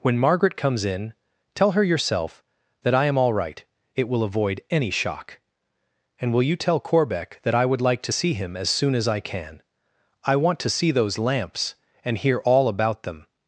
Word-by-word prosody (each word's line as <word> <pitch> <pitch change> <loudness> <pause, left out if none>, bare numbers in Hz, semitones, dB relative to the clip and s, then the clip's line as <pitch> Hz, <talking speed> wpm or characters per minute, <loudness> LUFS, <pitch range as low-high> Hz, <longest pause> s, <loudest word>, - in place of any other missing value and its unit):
When 125 -2 +2
Margaret 180 +9 +3
comes 130 -7 0
in, 100 +3 -4 0.4
tell 200 +1 +4
her 210 +2 +3
yourself 155 - -1 0.4
that 125 +1 +3
I 130 +2 +4
am 145 -2 +1
all 125 -2 +4
right. 90 -7 -4 0.3
It 130 -2 -1
will 120 -3 0
avoid 100 -2 -2
any 150 - +1
shock! 90 - -4 0.8
And 120 -2 -2
will 125 +1 +4
you 155 +7 +1
tell 170 -2 +1
Corbeck 165 -1 0
that 115 -2 +1
I 120 +1 +4
would 130 0 0
like 125 -1 +2
to - - -2
see 175 -1 +1
him 90 - -7
as 95 -1 -2
soon 140 +4 +2
as 115 -1 0
I 105 -2 0
can. 80 -7 -9 0.6
I 135 0 +3
want 170 +4 +2
to - - -2
see 170 -2 +2
those 110 -8 0
lamps, 120 -4 -2 0.3
and 120 -2 -1
hear 130 +3 +1
all 130 +2 +4
about 110 +1 -1
them!" 80 -4 -10
125 Hz, 200 wpm, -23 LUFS, 105-140 Hz, 0.8 s, tell